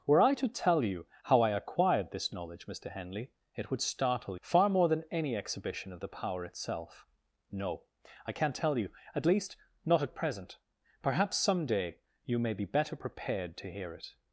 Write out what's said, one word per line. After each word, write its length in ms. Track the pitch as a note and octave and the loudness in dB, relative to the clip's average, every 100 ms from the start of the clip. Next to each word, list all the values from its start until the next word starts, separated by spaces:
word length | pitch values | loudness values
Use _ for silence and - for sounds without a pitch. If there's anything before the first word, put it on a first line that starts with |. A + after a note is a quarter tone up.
| - | 6
Were 140 | D3+ | 6
I 120 | A#3+ | 6
to 120 | C#4+ A#3+ | 4 0
tell 360 | - F#3 E3 | 0 2 4
you 220 | A2+ F2+ - - | 2 -2 -8 -18
how 160 | - B2 | 4 6
I 100 | A2+ | 6
acquired 600 | G2+ - - F#3 B2+ E2 | 2 -2 2 4 4 0
this 220 | F#2+ - | -6 -6
knowledge, 340 | F#2+ E2+ E2+ - | -8 -8 -10 -10
Mister 220 | F#2+ E2 | -10 -8
Henley, 420 | F#2+ F2+ G2 B2+ _ _ | -8 -6 -8 -8 _ _
it 160 | - G#2+ | -10 -6
would 120 | B2+ | -4
startle 540 | - - B2+ B2 - - | -4 -2 -2 -2 -4 -10
far 300 | - E3+ G3+ | 2 4 6
more 180 | F#3+ E3+ | 4 4
than 160 | D#3+ D#3+ | 2 0
any 240 | E3 D3+ A2 | -4 0 -2
exhibition 560 | - - - - F#2+ | -4 -6 -6 -6 -10
of 80 | F2+ | -8
the 80 | G2 | -10
power 380 | - A2 F#2 F2 | -6 -4 -4 -6
itself. 600 | - - F2+ E2 - _ _ _ _ _ | -8 -6 -6 -6 -16 _ _ _ _ _
No, 320 | G2 F#2+ E2 _ _ - - - | -4 -4 -4 _ _ -20 -12 -10
I 60 | |
can 180 | - D3+ | -2 -2
not 60 | - | 0
tell 220 | D#3 C3+ | 0 0
you; 120 | G2 - - | -2 -6 -8
at 120 | D3+ C#3+ | 0 2
least, 320 | G#3 - - _ _ | 2 0 -16 _ _
not 180 | D#3+ E3+ | 2 2
at 140 | C#3+ - | 2 -2
present; 440 | D#3 G2 F2+ - _ _ _ _ | -4 -4 -10 -18 _ _ _ _
perhaps 340 | C#3 C3 G3 - | -2 0 0 0
some 300 | - F#3 C#3+ | 0 0 2
day 340 | G#2 F2 - _ _ | 0 0 -8 _ _
you 140 | - A#2+ | -2 0
may 160 | A#2 | 0
be 100 | G2+ | -2
better 320 | G2 D3 D3+ D3+ | 0 0 -2 -6
prepared 600 | - - - G#2+ F2+ E2+ | -8 -8 -4 -4 -4 -8
to 140 | F#2+ | -10
hear 220 | F#2+ F2+ | -8 -8
it." 220 | E2 - _ _ | -8 -14 _ _